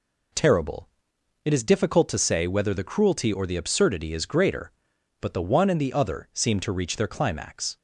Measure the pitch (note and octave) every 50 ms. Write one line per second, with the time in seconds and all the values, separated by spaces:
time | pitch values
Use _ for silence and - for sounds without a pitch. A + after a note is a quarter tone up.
0 | _ _ _ _ _ _ _ - - D#3 A2 F2 D2+ D2+ - - - _ _ _
1 | _ _ _ _ _ _ _ _ _ D3+ D3+ C3+ A2+ - G3 - - E3+ - F3
2 | D#3 - - G2+ - - G2+ E2+ F2 F2 F#2 G2+ G2+ G#2+ G2 F2 F#2 - - -
3 | G#3+ G3+ D#3+ - - A2+ G2 F#2+ F#2+ F2+ F2+ E2+ D#2+ - - - G3+ E3+ G#2 E2
4 | E2 D#2+ D#2+ D#2+ - - - D#3+ G3 D#3 - C2 - - _ _ _ _ _ _
5 | _ _ _ _ - F#2+ - F#2 E2+ F2+ A#2 D#3+ F#3+ G3 F3+ D#3 D3 C3 - D3
6 | C3 F2+ D2 - - _ _ - - A#2+ G#2+ F#2+ - - F#2+ F2+ F2+ E2 - -
7 | A2 - - - D#3 A2 D#2+ D2+ - - - - - - - _